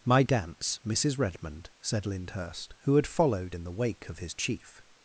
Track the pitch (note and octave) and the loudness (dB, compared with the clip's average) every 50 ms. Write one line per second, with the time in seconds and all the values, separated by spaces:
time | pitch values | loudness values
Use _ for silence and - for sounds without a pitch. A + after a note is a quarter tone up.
0 | _ A#2+ B2 C3+ C3+ - C#3 A2+ E2+ E2+ D#2+ _ - - - - - G#2+ G#2+ - | _ 6 6 6 6 6 4 2 0 -4 -10 _ -6 -6 -6 -6 -4 -2 -2 0
1 | - D3 C3+ C3 C3 F#2+ E2+ - - D#2 D2+ D#2 E2 - _ _ - - A#2 G#2+ | 0 0 2 0 0 -2 -2 -6 -10 -10 -10 -12 -16 -18 _ _ -6 -2 -2 -2
2 | G2+ G#2 G2 F#2 F2+ F2+ - G2+ F2 E2+ E2 - - - - _ - C#3 C#3 D3 | -2 -2 -4 -4 -6 -8 -8 -8 -8 -8 -10 -12 -14 -14 -16 _ 0 4 6 6
3 | C#3 - - - E3+ C#3+ A2 F#2 F#2 F2+ F2+ F2 E2+ F2 F2 G2+ B2 A#2 F#2+ _ | 4 4 2 2 4 4 4 0 -2 -6 -8 -8 -8 -8 -4 -2 -2 -2 -2 _
4 | - - E2+ - F2 D#2+ - - - - A2+ - - - - - - - - _ | -10 -12 -10 -10 -10 -10 -6 -6 -4 -4 -4 -6 -8 -20 -20 -20 -20 -20 -20 _